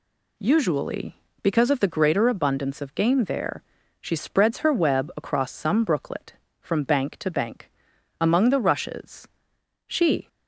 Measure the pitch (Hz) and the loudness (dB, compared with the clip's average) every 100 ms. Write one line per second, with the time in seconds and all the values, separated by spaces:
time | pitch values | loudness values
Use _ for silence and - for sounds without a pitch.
0 | _ _ _ _ 196 311 214 139 - - | _ _ _ _ 2 2 2 -2 -2 -6
1 | - - _ _ 220 - 240 277 185 156 | -8 -12 _ _ 2 2 2 2 0 2
2 | 151 175 233 208 143 135 139 - 143 - | 2 4 0 0 0 0 -4 -6 -8 -2
3 | 220 269 214 - - - _ _ _ _ | 0 2 0 -2 -4 -8 _ _ _ _
4 | - 160 - - 220 - 311 247 156 135 | -6 -6 -2 2 2 2 0 2 2 2
5 | 147 - - 143 131 - 156 208 214 151 | -2 -10 -4 -2 -2 -4 -2 0 0 -2
6 | - - - _ _ _ - 160 139 143 | -2 -12 -12 _ _ _ -4 -4 0 0
7 | 135 - 185 156 117 - - _ _ _ | 0 -6 -6 -4 -6 -10 -20 _ _ _
8 | _ _ 165 170 233 269 196 143 - - | _ _ 2 4 4 2 0 0 -4 -10
9 | - - - _ _ _ _ _ _ - | -14 -20 -20 _ _ _ _ _ _ -2
10 | 339 196 - _ | 0 0 -6 _